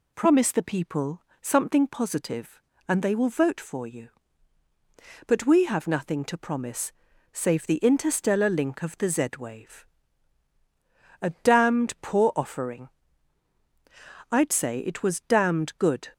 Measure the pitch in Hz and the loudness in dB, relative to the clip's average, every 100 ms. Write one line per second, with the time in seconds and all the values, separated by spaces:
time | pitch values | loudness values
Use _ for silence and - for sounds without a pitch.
0 | _ - 330 277 240 - - 196 175 151 | _ 0 4 4 4 -2 -2 -6 -4 -4
1 | 139 165 _ _ - 277 277 294 277 - | -6 -8 _ _ 0 0 2 0 0 -2
2 | 233 156 - 117 - _ _ _ - 190 | -4 -4 -6 -10 -10 _ _ _ -4 -2
3 | 190 214 254 269 330 - - 135 120 120 | 0 0 -2 2 0 0 -10 -10 -10 -14
4 | 117 _ _ _ _ _ _ _ _ _ | -18 _ _ _ _ _ _ _ _ _
5 | - - - 226 233 339 349 208 165 151 | -20 -20 -2 0 6 4 4 -2 -2 -4
6 | - 147 139 170 - 143 123 120 - _ | -2 -6 -6 -10 -8 -6 -6 -8 -10 _
7 | _ _ _ - 185 160 - 160 233 277 | _ _ _ -4 0 0 0 2 4 2
8 | 311 - 220 196 208 170 139 131 165 - | 0 -2 0 2 2 0 -2 -6 -10 -4
9 | 196 165 127 - 120 113 - - _ _ | -4 -2 -4 -6 -14 -14 -20 -20 _ _
10 | _ _ _ _ _ _ _ _ _ _ | _ _ _ _ _ _ _ _ _ _
11 | _ - 180 - - 233 233 240 233 - | _ -6 -6 0 4 6 6 2 -2 -6
12 | - 202 220 - 131 - 127 120 127 _ | -2 2 2 0 -6 -6 -8 -8 -18 _
13 | _ _ _ _ _ _ _ _ _ - | _ _ _ _ _ _ _ _ _ -20
14 | - - - 240 294 - 127 120 - - | -20 -20 -2 0 2 0 -2 -4 -6 -2
15 | 196 170 _ 226 185 165 156 - 180 127 | -4 -4 _ 2 4 0 -2 0 0 0
16 | - | -6